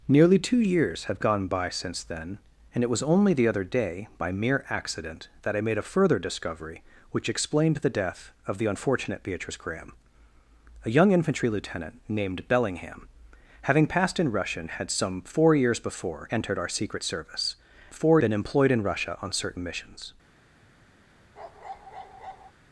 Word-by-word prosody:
Nearly 165 +8 +8
two 245 +8 +2
years 180 -9 +2
have 100 - -5
gone 100 -3 +1
by 90 -2 -2
since 90 +1 -5
then, 85 +4 -10 0.3
and 120 - 0
it 120 - 0
was 120 -3 0
only 185 +4 +5
the 120 -8 +3
other 105 -3 +1
day, 95 0 -3
by 85 +1 -3
mere 115 +9 0
accident, - - -6
that 105 - -2
I 105 - 0
made 110 0 -1
a 105 - -2
further 195 0 +3
discovery 80 -1 -7 0.3
which - - -3
explained 155 0 +2
the 145 - 0
death - - -4 0.2
of - - -4
the 110 +1 0
unfortunate 100 -3 -2
Beatrice - - -7
Graham, - - -10 0.9
A - - -2
young 165 - +7
infantry 155 -8 +2
lieutenant, 95 -1 -7
named 100 -4 -4
Bellingham, 95 - -1 0.5
having 155 +3 +5
passed 180 +3 +1
in 165 -8 +2
Russian, 85 -6 -3
had - - -7
some 95 -1 -1
four 160 0 +5
years 125 -6 +3
before - - -8
entered - - -2
our - - -3
Secret - - -4
Service, - - -3 0.3
four 160 0 +5
been 110 -6 +3
employed 135 +6 +3
in 115 -4 +3
Russia 100 - -3
on - - -7
certain 90 - -3
missions. 85 -1 -9
115 Hz, 160 wpm, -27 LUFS, 95-155 Hz, 0.9 s, Nearly